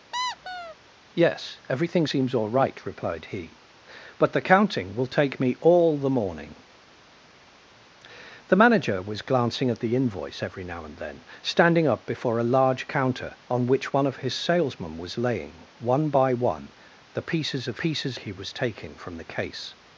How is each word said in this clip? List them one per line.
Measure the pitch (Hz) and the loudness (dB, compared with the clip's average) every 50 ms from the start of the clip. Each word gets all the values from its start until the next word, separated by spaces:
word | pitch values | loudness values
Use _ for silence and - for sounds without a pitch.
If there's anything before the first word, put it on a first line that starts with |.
| _ - 988 988 988 988 807 - - 740 740 719 679 659 622 - - - - - _ - - | _ -8 -6 -4 -4 -4 -6 -8 -12 -12 -12 -12 -12 -14 -16 -20 -20 -20 -20 -20 _ -8 0
"Yes, | - 165 147 - - - - - - - - | 2 2 2 2 -4 -12 -14 -16 -18 -6 -6
everything | 139 127 165 170 - 180 156 | -4 -4 -4 0 2 2 2
seems | - - 143 131 123 131 | 2 2 0 0 2 0
all | 117 110 104 | 0 0 2
right," | 113 131 135 98 - - - | 2 2 2 2 0 -8 -14
replied | 101 - - - 98 85 82 - - | -12 -10 -6 -6 -4 -4 -6 -8 -10
he; | - 98 82 - - - - - - - - - - - - - - - | -10 -10 -10 -12 -16 -20 -20 -20 -20 -20 -20 -20 -20 -20 -20 -20 0 2
"but | 151 143 | 2 2
the | - 147 | 2 -2
counting | - - 185 196 214 - - - 90 95 101 | 4 6 6 6 6 2 0 -6 -6 -4 -4
will | 117 131 | -4 -4
take | 123 - - 147 135 131 - | 0 0 0 0 0 0 0
me | 135 127 120 - | 0 0 0 4
all | - 165 175 180 170 165 151 | 4 6 6 6 6 4 2
the | 143 135 | 2 0
morning." | 135 135 123 104 92 82 76 73 76 76 - - - - - - - - - - - - - - - - - - - - - - - - - - - - - - - - - - - - - - | 0 0 0 -2 -2 -6 -8 -12 -14 -16 -20 -20 -20 -20 -20 -20 -20 -20 -20 -20 -20 -20 -20 -20 -20 -20 -20 -20 -20 -20 -20 -20 -20 -20 -20 -20 -20 -20 -20 -20 -20 -20 -20 -20 -20 -20 -20 0
The | - 190 | 2 6
manager | 185 220 240 226 185 120 - 101 92 | 8 8 8 8 4 2 0 -2 -2
was | 92 104 107 104 - | -2 -6 -8 -8 -2
glancing | - 131 127 120 117 - - 139 123 | 0 2 4 4 2 2 0 0 0
at | 113 - | 0 0
the | - 110 117 | 0 0 2
invoice | 131 135 120 98 87 73 71 - - 113 | 2 2 0 -2 -4 -8 -8 -8 -8 -8
every | 95 - 98 90 | -8 -8 -10 -10
now | 90 87 85 80 | -10 -10 -10 -10
and | 76 78 | -12 -12
then, | 85 82 76 71 - - - - - | -10 -10 -10 -10 -14 -18 -20 -20 -10
standing | - - - - 170 170 165 170 160 | -10 -2 2 4 6 6 6 4 4
up | 139 110 - - | 4 2 0 -2
before | - 117 - - 127 113 | -8 -8 -4 -2 0 0
a | 117 117 117 127 | 0 2 2 4
large | 131 131 131 131 127 - | 4 4 4 2 0 -6
counter | - - 147 131 131 127 - - - - - - | -2 0 2 2 2 0 -2 -8 -12 -12 -16 -6
on | - 127 123 123 | -4 -2 0 2
which | 120 135 135 - - | 2 2 2 0 0
one | - 139 139 | 0 2 2
of | 139 127 | 0 -2
his | - - 123 - | -4 -6 -6 -4
salesmen | - - - 170 180 160 127 - - 95 82 78 | -2 0 2 2 2 2 0 -4 -8 -10 -10 -8
was | 82 87 92 - | -10 -10 -8 -4
laying, | 120 120 123 120 90 73 73 78 - - - - - | -2 0 0 0 -2 -4 -10 -14 -18 -20 -20 -16 -6
one | 117 117 127 143 156 151 | 0 0 2 2 2 2
by | 139 139 131 131 123 | 4 4 4 4 2
one, | 120 123 113 82 71 71 71 - - - - - - - - - | 2 0 0 0 -2 -8 -16 -20 -20 -20 -20 -20 -20 -20 -8 -8
the | 123 - | -8 -4
pieces | - - 165 143 - - 135 120 | -2 -2 -2 -2 -2 -6 -6 -6
of | 131 110 | -6 -8
pieces | - - 165 147 - - 139 117 - | -4 -4 -4 -2 -2 -4 -6 -8 -8
he | - 113 95 | -10 -10 -10
was | 90 95 - - | -10 -12 -12 -6
taking | - 131 120 101 - - 78 76 | -4 -4 -4 -4 -8 -14 -16 -14
from | - - 90 85 | -14 -14 -12 -12
the | 82 80 | -12 -12
case. | - - - 101 90 - - - - - - - - - | -10 -8 -8 -8 -8 -8 -12 -14 -16 -16 -20 -20 -20 -20